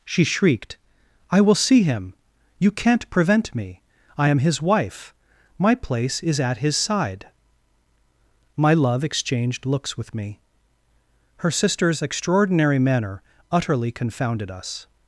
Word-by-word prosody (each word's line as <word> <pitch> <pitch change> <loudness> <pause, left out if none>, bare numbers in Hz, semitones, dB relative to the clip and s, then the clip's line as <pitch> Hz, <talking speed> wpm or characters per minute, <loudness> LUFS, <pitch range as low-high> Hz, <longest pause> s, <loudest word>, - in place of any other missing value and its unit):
she 175 - +2
shrieked. 160 - 0 0.5
"I 190 +3 +5
will 210 0 +6
see 255 0 +5
him! 105 - -3 0.5
You 200 +3 +4
can't 235 +3 +1
prevent 205 - +2
me. 95 -5 -9 0.4
I 145 0 +3
am 145 -1 +3
his 150 +1 +1
wife. 205 +6 -1 0.4
My 215 +7 +4
place 130 - -4
is 160 -3 -1
at 125 -3 -2
his 150 0 0
side!" 195 - -1 1.3
My 150 +1 +4
love 130 -5 +2
exchanged 125 -4 -3
looks 135 +1 -3
with 115 -1 -10
me. 105 -2 -9 1.0
Her 175 - -1
sister's 170 -3 +1
extraordinary 165 -2 +1
manner 120 -8 0 0.3
utterly 155 -9 0
confounded 115 -3 -5
us. 95 0 -10
145 Hz, 130 wpm, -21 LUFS, 120-180 Hz, 1.3 s, will